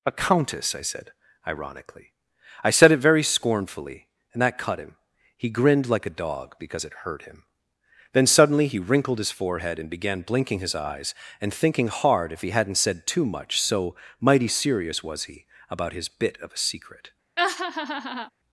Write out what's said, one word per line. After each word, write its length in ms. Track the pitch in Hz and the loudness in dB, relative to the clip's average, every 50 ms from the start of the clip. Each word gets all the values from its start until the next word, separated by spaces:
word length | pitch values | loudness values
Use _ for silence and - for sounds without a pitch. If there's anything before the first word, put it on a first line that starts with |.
| _ | _
"A 80 | 135 | -6
countess," 600 | - - - - 190 170 143 - - 76 - - - | -4 -4 2 2 4 2 2 -2 -4 -6 -6 -6 -6
I 80 | 69 | -4
said 300 | - - - - - - - _ _ _ _ _ _ | -8 -8 -8 -8 -14 -16 -20 _ _ _ _ _ _
ironically. 680 | - 78 73 73 69 67 71 71 - - - - _ _ _ _ _ _ _ _ - - - - | -8 -6 -6 -8 -10 -12 -14 -18 -18 -20 -20 -20 _ _ _ _ _ _ _ _ -20 -18 0 0
I 80 | 107 | 2
said 200 | - - 165 160 | 8 10 10 10
it 140 | 156 135 127 | 10 8 6
very 180 | 156 160 156 147 | 6 6 6 2
scornfully, 840 | - - - - 120 113 104 98 - - - 71 71 67 - _ _ _ _ _ _ _ | 0 -2 0 0 0 0 0 -2 -4 -8 -12 -12 -12 -14 -14 _ _ _ _ _ _ _
and 80 | 120 | 0
that 160 | 123 123 - | 0 0 0
cut 220 | - - - 95 80 | -4 -6 -4 -6 -6
him. 180 | 73 71 - _ _ _ _ _ _ _ _ | -8 -16 -18 _ _ _ _ _ _ _ _
He 120 | _ - 117 | _ -6 -4
grinned 380 | 110 117 127 147 143 143 131 | 0 4 4 6 6 4 4
like 180 | 120 117 101 - | 0 0 0 -2
a 120 | - 80 | -6 -8
dog 380 | - 87 80 73 67 65 - - _ | -6 -6 -6 -6 -6 -10 -14 -14 _
because 260 | 82 80 - 82 - | -12 -8 -8 -8 -8
it 200 | 76 - - - | -10 -14 -12 -10
hurt 180 | 90 78 71 - | -10 -10 -10 -14
him. 220 | - - - _ _ _ _ _ _ _ _ _ _ _ _ - _ - | -18 -20 -20 _ _ _ _ _ _ _ _ _ _ _ _ -20 _ 4
Then 140 | 135 131 | 4 4
suddenly 400 | - - - 151 147 147 147 151 | 6 8 8 8 8 6 2 2
he 100 | 139 120 | 2 0
wrinkled 400 | 98 90 92 131 143 135 135 123 | -4 0 2 2 2 2 0 -4
his 140 | 107 104 - | -2 -4 -6
forehead 480 | - - 98 90 90 85 85 85 82 80 | -4 -4 -4 -4 -2 -2 -4 -6 -6 -6
and 100 | 80 80 | -8 -10
began 320 | 85 87 98 101 98 92 | -8 -6 -4 -4 -4 -4
blinking 380 | 87 - 117 127 135 - 107 92 | -4 -2 0 0 0 0 -4 -4
his 160 | 95 85 - | -4 -6 -6
eyes, 400 | 80 76 73 71 69 71 - - - - - - _ | -4 -6 -6 -8 -8 -10 -12 -12 -12 -20 -20 -12 _
and 120 | 104 104 | -6 -6
thinking 360 | - - - 160 151 - 123 | -2 0 0 0 2 0 -2
hard 440 | 110 - - - 143 120 92 85 80 | -2 -2 0 2 4 4 4 0 -4
if 100 | 80 - | -6 -8
he 100 | - 90 | -6 -2
hadn't 240 | 95 117 107 98 95 | 0 0 0 0 0
said 320 | - - 110 92 82 _ | 0 0 0 -2 -4 _
too 180 | - - 180 156 | -4 -2 -2 -2
much 360 | 110 85 73 - - - - | -2 -4 -6 -8 -4 -4 -2
so 340 | - - 113 101 92 87 - - - - - _ | 0 0 0 0 -2 -4 -6 -10 -20 -20 -10 _
mighty 280 | 117 131 139 135 123 | 4 4 4 4 4
serious 560 | 107 - - - 147 131 101 87 80 78 - - | 0 -2 -2 0 0 0 0 -2 -4 -6 -6 -8
was 220 | 80 78 73 - | -8 -10 -10 -10
he 200 | - 69 71 _ _ _ - - _ | -12 -14 -20 _ _ _ -20 -14 _
about 240 | - 87 87 82 85 | -6 -6 -6 -6 -6
his 160 | 90 82 - | -8 -10 -10
bit 300 | _ _ 117 101 - - | _ _ -2 -2 -2 -6
of 100 | 85 - | -16 -12
a 60 | - | -8
secret. 540 | - - - - - - - - - - - _ _ _ _ _ - 349 349 339 - 370 349 - 320 294 247 302 277 233 262 254 247 220 226 _ _ _ _ | -6 -6 -4 -6 -8 -16 -18 -20 -20 -20 -20 _ _ _ _ _ -2 0 0 0 -4 -8 -8 -6 -8 -8 -8 -8 -8 -8 -10 -12 -12 -12 -14 _ _ _ _